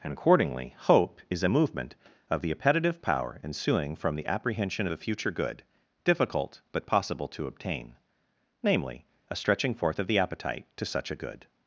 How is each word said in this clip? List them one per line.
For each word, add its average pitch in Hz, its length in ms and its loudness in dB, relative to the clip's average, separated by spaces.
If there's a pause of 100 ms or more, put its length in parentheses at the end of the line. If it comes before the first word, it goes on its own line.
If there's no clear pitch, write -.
And 73 100 -4
accordingly 69 640 2
hope 107 520 4
is 90 140 0
a 90 60 4
movement 92 480 0 (360)
of 80 100 0
the 85 100 -2
appetitive 160 500 0
power 64 420 -2
ensuing 76 520 0
from 78 200 -2
the 76 120 -6
apprehension 101 600 -2
of 90 60 -2
a 82 60 -2
future 107 340 -4
good, 69 320 -4 (420)
difficult 123 560 0 (120)
but - 140 -2
possible 85 420 0
to - 180 -8
obtain; 64 500 -8 (680)
namely, 80 440 0 (240)
a 95 60 -6
stretching 107 400 0
forth 80 240 0
of 95 80 -4
the 107 100 2
appetite - 480 -2 (120)
to - 80 -4
such - 260 -4
a 78 40 -4
good. 57 300 -10 (220)